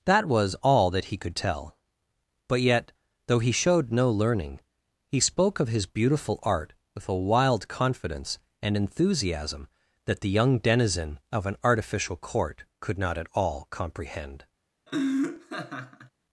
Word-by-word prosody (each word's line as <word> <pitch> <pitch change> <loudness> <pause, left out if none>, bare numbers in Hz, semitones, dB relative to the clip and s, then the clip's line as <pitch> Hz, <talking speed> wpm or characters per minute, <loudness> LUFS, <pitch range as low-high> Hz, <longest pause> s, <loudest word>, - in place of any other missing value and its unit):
That 205 +4 +6
was 105 - +2
all 130 -9 +6
that 95 0 -1
he - - -6
could - - -8
tell; - - -4 0.7
but 125 - +2
yet, 125 -2 +3 0.4
though 120 - +4
he 120 +1 +2
showed 165 +1 +3
no 125 +2 +4
learning, 105 - 0 0.5
he 135 - 0
spoke 185 +10 +3
of 155 - +2
his 110 -3 -1
beautiful 115 +2 0
art 95 -8 -1 0.2
with - - -13
a 100 - -1
wild 110 +4 +3
confidence 90 - -3 0.2
and 105 -1 0
enthusiasm 95 - -1 0.4
that - - -2
the 100 - -2
young 115 +6 +4
denizen 105 -10 +1
of 110 -4 -2
an 100 +1 -3
artificial 120 -3 +1
court - - -4 0.2
could - - -5
not 90 -4 -2
at 80 - -8
all - - -1
comprehend. 70 0 -9
110 Hz, 145 wpm, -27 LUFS, 95-125 Hz, 0.7 s, That